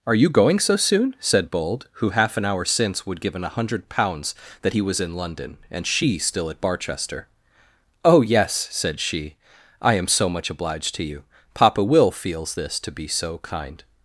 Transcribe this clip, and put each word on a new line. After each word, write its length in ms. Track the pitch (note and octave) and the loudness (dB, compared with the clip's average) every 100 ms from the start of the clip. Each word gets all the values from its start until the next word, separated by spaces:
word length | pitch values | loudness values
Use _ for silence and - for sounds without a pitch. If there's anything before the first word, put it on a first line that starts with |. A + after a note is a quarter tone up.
| - | 2
"Are 80 | |
you 140 | A2 D#3+ | 4 6
going 280 | C3 A2 G3+ | 6 6 4
so 180 | - G3 | 2 2
soon?" 380 | - G3 C4 - | 2 2 2 -2
said 320 | - G#2 D#2+ | 0 0 2
Bold, 360 | F2 D#2+ A#2+ - | -4 -2 -6 -8
who 160 | - G#2+ | -4 0
half 260 | A2 A2 | 2 0
an 80 | - | 0
hour 220 | G2+ F#2+ | -2 -2
since 400 | F2 - A2 F#2+ | -2 0 0 -2
would 160 | - F2 | -8 -6
given 220 | G2 F2 | -6 -4
a 60 | F2 | -6
hundred 380 | - A#2 A2 - | -4 -4 -4 -4
pounds 460 | - G2+ D#2+ - - - - | -2 -2 -2 -8 -10 -20 -4
that 100 | F#2+ | -2
he 100 | G#2 | 0
was 200 | G2 F#2 | 0 -2
in 160 | F2+ E2+ | -4 -6
London, 400 | F2 D#2+ C2 - - | -8 -8 -12 -14 -12
and 140 | F2 F2 | -8 -4
she 320 | - D#3 F2 | 0 0 0
still 300 | - G2 D#2+ | -4 -4 -6
at 100 | D#2 | -4
Barchester. 640 | F#2+ F2+ - - - - - _ _ _ _ _ _ _ | -4 -2 -6 -8 -8 -10 -14 _ _ _ _ _ _ _
"Oh 160 | - E3+ | 6 8
yes!" 480 | A2+ A2 F#2 - - | 6 4 4 -2 -6
said 300 | - F2 D2 | -4 -4 -4
she. 340 | - E2+ D2 _ _ - _ _ | -6 -6 -8 _ _ -20 _ _
"I 140 | A#2+ | 2
am 120 | G#2 F2+ | 2 0
so 220 | - F#2+ | 0 0
much 220 | F2 - | 0 -6
obliged 440 | D#2+ E2+ D#2 - | -6 -6 -4 -8
to 80 | - | -6
you; 220 | D#2 C#2+ - _ _ | -8 -8 -16 _ _
papa 300 | - A2+ - | 4 4 4
will 300 | G2+ D#3 G#2+ | 4 6 4
feels 420 | - G2 D#2+ D#2+ | 2 -6 -6 -6
this 260 | - D2 - | -6 -6 -8
to 120 | - | -8
be 160 | D2+ D2+ | -10 -6
so 300 | - E2+ E2 | -4 -4 -8
kind." 440 | - E2+ C#2 D#2+ _ _ | -8 -8 -8 -14 _ _